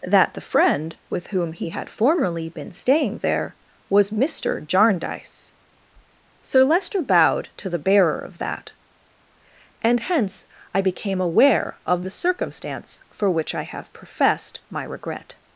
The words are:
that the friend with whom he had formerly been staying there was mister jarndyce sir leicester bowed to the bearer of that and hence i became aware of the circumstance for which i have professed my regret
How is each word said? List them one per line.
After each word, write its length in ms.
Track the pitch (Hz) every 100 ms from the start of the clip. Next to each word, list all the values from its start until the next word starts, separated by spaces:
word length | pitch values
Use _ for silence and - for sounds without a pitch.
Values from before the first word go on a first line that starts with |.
| 202
that 260 | 190 -
the 80 | -
friend 540 | - - 339 156 160 - _
with 160 | 175 -
whom 260 | 190 170
he 160 | 165 175
had 180 | 180 -
formerly 640 | - 233 339 196 170 165
been 220 | - 147
staying 480 | 170 151 302 247 -
there 360 | 156 156 156 _ _ _ _
was 240 | 202 202
mister 480 | 208 302 - - 151
jarndyce 960 | 151 185 220 180 - 82 - - - _ _ _ _ - _ _ _ _
sir 220 | - 262
leicester 400 | 262 339 - 392
bowed 460 | 254 175 151 139 151 -
to 120 | 185
the 80 | 165
bearer 420 | 190 202 170 -
of 200 | - 170
that 340 | - - - _ _ _ _ _ _ _ _ _ _ _
and 200 | 226 240
hence 480 | - 339 202 - - - -
i 80 | 190
became 380 | 185 180 202 190
aware 600 | 180 170 269 180 - -
of 200 | - 175
the 80 | 185
circumstance 880 | - 359 359 147 - 147 135 - - _
for 220 | - 196
which 240 | 165 156
i 80 | 165
have 280 | 160 160 -
professed 680 | - 180 - 254 160 - - _
my 140 | 156
regret 540 | 131 135 170 156 - - _